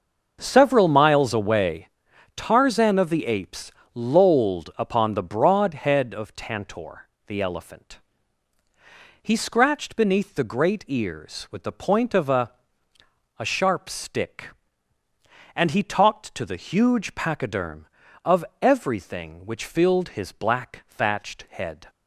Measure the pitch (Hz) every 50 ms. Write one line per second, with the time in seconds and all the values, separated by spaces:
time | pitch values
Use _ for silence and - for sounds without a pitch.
0 | _ _ _ _ _ _ _ _ - - - 254 277 - 262 233 190 165 143 139
1 | 147 156 147 143 139 113 117 113 101 101 110 107 98 87 80 82 - _ _ _
2 | _ _ _ - _ _ _ - - - 214 240 269 277 202 208 226 214 196 190
3 | 185 151 170 156 - 117 113 98 87 _ - - - - _ _ _ _ _ 123
4 | 117 120 139 175 196 185 165 135 113 98 92 85 82 - - - 117 - - 117
5 | 110 107 101 104 92 85 104 107 131 175 190 202 208 196 151 135 - 147 143 143
6 | 131 117 98 101 107 - _ - - - 117 104 98 - - 90 80 71 - -
7 | - _ _ _ _ _ 104 101 98 92 87 82 - - 82 - _ _ - _
8 | _ _ _ _ _ _ _ _ _ _ _ _ _ _ _ _ _ - - -
9 | - - _ _ _ - 220 220 - - - 226 247 285 294 - - - - -
10 | 226 196 185 208 196 _ _ - 127 101 107 123 151 180 214 202 - - 143 123
11 | 107 92 80 78 78 - - - - _ - 98 _ 107 - _ - - 196 220
12 | 247 233 - 190 147 135 135 127 120 - _ _ _ _ _ _ _ _ _ _
13 | _ _ _ _ _ _ _ - 113 - - - 190 190 180 147 _ - - -
14 | - - - 120 90 - _ - - - _ _ _ _ _ _ _ _ _ _
15 | _ _ _ _ _ _ _ - - _ _ - 170 170 135 208 190 - - -
16 | 196 214 - - - - _ - 117 87 95 85 - - - 196 240 247 247 233
17 | - - _ - - 165 151 - 139 110 101 101 87 80 76 78 78 _ _ _
18 | _ _ - - _ - 180 170 160 - _ _ - 247 277 247 - 147 117 95
19 | - _ 98 90 82 78 80 85 92 104 113 - - - - 165 170 185 185 180
20 | 180 - - - 95 - - _ - 107 120 127 120 _ - - _ _ _ -
21 | 117 104 104 101 - - - - - _ - - 95 82 80 76 - - _ _
22 | _